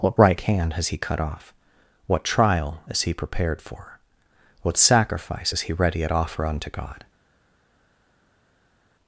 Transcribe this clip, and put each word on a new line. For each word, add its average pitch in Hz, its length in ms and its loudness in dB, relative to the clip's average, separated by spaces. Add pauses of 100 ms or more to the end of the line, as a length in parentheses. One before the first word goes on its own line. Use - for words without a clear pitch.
what 95 180 0
right 95 240 6
hand 87 320 0
has 87 160 -4
he - 80 -4
cut - 220 -6
off? 78 340 -8 (540)
what 87 160 0
trial 82 640 2
is - 120 -4
he 85 120 -2
prepared 80 480 -2
for? - 380 -18 (600)
what 87 160 0
sacrifice - 760 2
is - 100 -6
he - 120 -6
ready 82 300 0
at 78 80 -2
offer 82 340 -2
unto 78 240 -4
God - 360 -12 (2000)